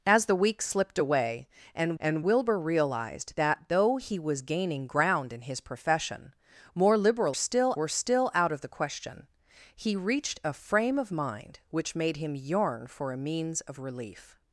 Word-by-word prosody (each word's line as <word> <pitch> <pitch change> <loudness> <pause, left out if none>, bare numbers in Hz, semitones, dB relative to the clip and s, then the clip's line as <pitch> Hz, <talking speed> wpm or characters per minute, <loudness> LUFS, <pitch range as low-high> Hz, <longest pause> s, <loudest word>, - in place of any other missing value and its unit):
As 215 +2 +7
the 200 - +4
weeks 205 +3 +2
slipped 195 -1 -1
away 130 -3 +1 0.3
and 165 0 -1
and 155 0 0
Wilbur 225 +2 +3
realized 150 -9 -1
that, 150 0 +2
though 205 +9 +4
he 220 -7 -5
was 150 -4 -2
gaining 155 -1 -3
ground 150 -1 +2
in 115 +1 -12
his 130 -1 -7
profession, 145 +1 -2 0.4
more 200 +5 +6
liberal 215 - +3
still 250 - +2
were 155 +1 -1
still 250 +9 +2
out 175 -2 +4
of 150 - -5
the - - -9
question, - - -7 0.5
he 220 -3 -2
reached 230 +10 -1
a 155 -2 -2
frame 230 - +1
of 250 -9 -3
mind 140 -10 -6
which 160 0 -3
made 160 -1 -1
him 150 -1 -5
yearn 140 - -2
for 135 0 -7
a 130 - -7
means 160 +3 -3
of 140 -1 -15
relief. 125 -7 -11
160 Hz, 175 wpm, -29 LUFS, 140-205 Hz, 0.5 s, As